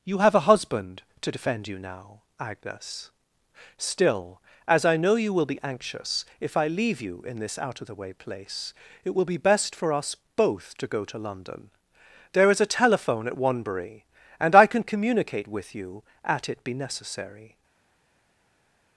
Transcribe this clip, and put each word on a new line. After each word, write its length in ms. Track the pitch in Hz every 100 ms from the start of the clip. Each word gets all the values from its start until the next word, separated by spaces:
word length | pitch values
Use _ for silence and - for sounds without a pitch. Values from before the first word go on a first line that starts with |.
"You 140 | - 190
have 160 | 208
a 140 | 190 156
husband 560 | 214 - 117 95 92 _ _
to 100 | -
defend 360 | - 156 113 104
you 100 | 95
now, 440 | 95 92 98 104 _ -
Agnes. 720 | 117 101 101 101 - - - _ _ _ _ - - _
Still, 640 | - - 175 104 87 90 _ _ -
as 160 | 165
I 140 | 170 160
know 160 | 180
you 180 | 226 214
will 140 | 185
be 140 | 143 139
anxious 640 | 139 127 - - - - - _
if 180 | 151 165
I 100 | 156
leave 340 | 170 233 156
you 220 | 101 87 -
in 100 | 117
this 220 | 107 -
out 220 | 143 -
of 60 | -
the 60 |
way 180 | 101 95
place, 640 | 95 - 98 98 - - - - -
it 80 | 185
will 140 | 185
be 120 | 175 170
best 380 | 190 202 -
for 180 | - 170
us 220 | 147 - - _
both 400 | - 208 98 - -
to 80 | 127
go 180 | 113
to 140 | 101 113
London. 500 | 107 95 90 50 - _ _ _ - - _
There 160 | 185 196
is 120 | 196
a 120 | 208
telephone 540 | - 240 196 - 117 117
at 100 | -
Wanbury, 680 | 131 123 107 92 92 110 _ _ _ -
and 160 | 165
I 100 | 190
can 180 | 214 240
communicate 640 | - 214 220 226 - 110 104
with 280 | 104 -
you 280 | 110 92 98 _ _
at 240 | - 156 -
it 140 | 123
be 100 | 131
necessary." 840 | 127 131 - 110 - 95 101 110 _ _ _ _ _ _ _ _ _ _ _ _ _ _